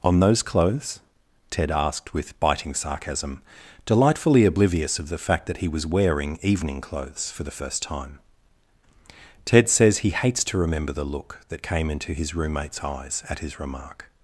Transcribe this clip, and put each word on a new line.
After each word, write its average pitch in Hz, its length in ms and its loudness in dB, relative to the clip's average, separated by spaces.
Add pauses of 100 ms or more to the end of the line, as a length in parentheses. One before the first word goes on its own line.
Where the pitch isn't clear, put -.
"On 90 160 6
those 104 220 6
clothes?" 98 580 0 (520)
Ted 76 180 0
asked 76 420 -2
with - 280 -6
biting 73 340 0
sarcasm, 71 720 -8 (420)
delightfully 131 600 4
oblivious 87 520 2
of 73 120 -8
the 82 100 -6
fact - 260 0
that 87 120 -6
he 92 100 -4
was 78 180 -4
wearing 80 560 0
evening 80 400 0
clothes 69 480 -8
for - 140 -10
the 73 140 -10
first - 260 -8
time. 69 380 -8 (1200)
Ted 120 240 6
says 107 320 4
he 101 120 0
hates - 340 0
to - 120 -4
remember 78 360 0
the 73 100 -6
look 71 460 -10
that - 140 -10
came 80 260 -2
into 76 240 -6
his 78 200 -6
roommate's 76 480 -4
eyes 67 480 -8
at - 100 -6
his 73 200 -10
remark. 67 500 -12 (140)